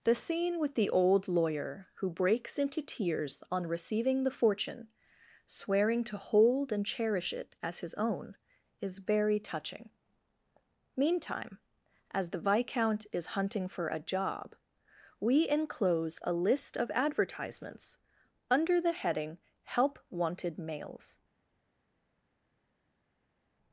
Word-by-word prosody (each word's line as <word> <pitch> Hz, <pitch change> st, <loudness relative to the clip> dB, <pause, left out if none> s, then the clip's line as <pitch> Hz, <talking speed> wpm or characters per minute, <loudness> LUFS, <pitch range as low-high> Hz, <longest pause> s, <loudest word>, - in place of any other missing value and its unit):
The 235 Hz, -, +5 dB
scene 340 Hz, +6 st, +1 dB
with 295 Hz, -2 st, -1 dB
the 220 Hz, -6 st, +2 dB
old 185 Hz, +1 st, +5 dB
lawyer 170 Hz, +1 st, -1 dB
who 190 Hz, -, -2 dB
breaks 185 Hz, +7 st, +1 dB
into 285 Hz, +2 st, 0 dB
tears 170 Hz, -, -2 dB
on 180 Hz, -1 st, -1 dB
receiving 220 Hz, +11 st, +1 dB
the 265 Hz, -, +2 dB
fortune, 225 Hz, 0 st, +1 dB, 0.6 s
swearing 210 Hz, +4 st, +2 dB
to 210 Hz, -2 st, -5 dB
hold 235 Hz, +7 st, +4 dB
and 205 Hz, -1 st, 0 dB
cherish 210 Hz, -6 st, 0 dB
it -, -, -9 dB
as 165 Hz, +1 st, -4 dB
his 170 Hz, -, -5 dB
own 220 Hz, +2 st, -2 dB, 0.4 s
is 195 Hz, -1 st, -3 dB
very 210 Hz, +2 st, +2 dB
touching. 210 Hz, -, -6 dB, 1.1 s
Meantime, 325 Hz, +6 st, 0 dB, 0.5 s
as 185 Hz, -3 st, -2 dB
the 180 Hz, -, -3 dB
Viscount 220 Hz, +2 st, +1 dB
is 175 Hz, +3 st, -3 dB
hunting 195 Hz, -1 st, -1 dB
for 175 Hz, -3 st, -4 dB
a 160 Hz, -, -3 dB
job, 190 Hz, +5 st, -3 dB, 0.6 s
we 270 Hz, +9 st, +4 dB
enclose 185 Hz, -, +1 dB
a 175 Hz, -, 0 dB
list 185 Hz, +11 st, +2 dB
of 240 Hz, -, -1 dB
advertisements 290 Hz, +4 st, -2 dB, 0.5 s
under 325 Hz, +7 st, +4 dB
the 340 Hz, 0 st, +2 dB
heading 160 Hz, -, -2 dB, 0.3 s
Help 275 Hz, +4 st, +1 dB
Wanted 175 Hz, -1 st, -3 dB
Males. 160 Hz, -3 st, -4 dB
205 Hz, 120 wpm, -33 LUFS, 175-250 Hz, 1.1 s, The